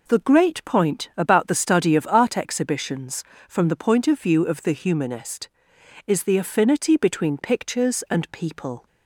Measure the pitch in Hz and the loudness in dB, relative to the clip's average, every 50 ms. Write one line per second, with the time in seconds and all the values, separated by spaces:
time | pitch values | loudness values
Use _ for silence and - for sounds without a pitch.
0 | _ - 233 226 _ - 269 320 359 349 - - _ - - 208 170 151 139 - | _ 0 0 0 _ 4 4 4 4 2 -2 -6 _ 0 0 2 2 2 0 -4
1 | - - _ - 170 - 185 175 - - 185 - - - 190 175 170 170 156 151 | -10 -12 _ -4 2 4 4 2 4 0 -4 -4 0 2 2 2 4 2 2 2
2 | - - 190 226 247 233 - 196 - - - - 156 - 151 131 - - 135 135 | 0 2 4 4 4 2 0 -6 -6 -6 -6 -6 -4 -4 -4 -6 -6 -8 -10 -10
3 | 131 123 - - - _ - - - _ - - 180 160 160 - - 226 220 240 | -10 -10 -12 -14 -14 _ -20 -20 -20 _ -2 0 0 0 0 -2 0 2 2 2
4 | 240 302 302 - - 185 160 156 170 165 165 - - 170 151 - - 185 170 151 | 4 2 0 0 2 2 2 2 2 0 -4 -4 -4 -4 -4 -2 -2 -2 -2 -2
5 | 139 123 123 113 - - - - - _ _ _ _ _ _ _ _ - - - | -2 -4 -6 -10 -10 -14 -14 -14 -14 _ _ _ _ _ _ _ _ -20 -20 -16
6 | _ - 202 175 - - 190 190 185 - - 220 214 226 294 - - - 320 302 | _ -2 -2 0 0 0 0 0 -2 -2 0 2 2 2 2 0 2 0 2 2
7 | - 180 - - 180 156 143 143 - - 247 - - - - 247 247 254 240 - | 2 0 0 0 -2 -2 -2 -4 -2 -4 -4 -4 -4 -8 -4 -2 -2 -2 -2 -4
8 | - _ 180 175 156 _ - - 180 156 - - - 135 120 123 _ _ _ _ | -6 _ -4 -4 -4 _ -10 -8 -8 -8 -8 -10 -12 -10 -12 -12 _ _ _ _
9 | _ | _